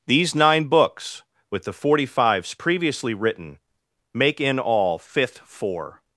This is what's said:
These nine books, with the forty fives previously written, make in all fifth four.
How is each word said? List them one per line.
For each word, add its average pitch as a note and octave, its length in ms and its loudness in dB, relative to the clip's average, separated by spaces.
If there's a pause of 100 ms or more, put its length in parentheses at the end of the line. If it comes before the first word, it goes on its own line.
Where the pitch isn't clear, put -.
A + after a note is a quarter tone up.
These D3+ 260 2
nine D#3 320 4
books, - 560 0 (300)
with G2 120 -6
the G2+ 100 -8
forty C#3+ 340 0
fives A2 480 0
previously D#3+ 640 -4
written, F2+ 440 -4 (560)
make C#3 260 0
in C3+ 180 0
all G2+ 400 0
fifth - 400 -4
four. E2+ 640 -10 (140)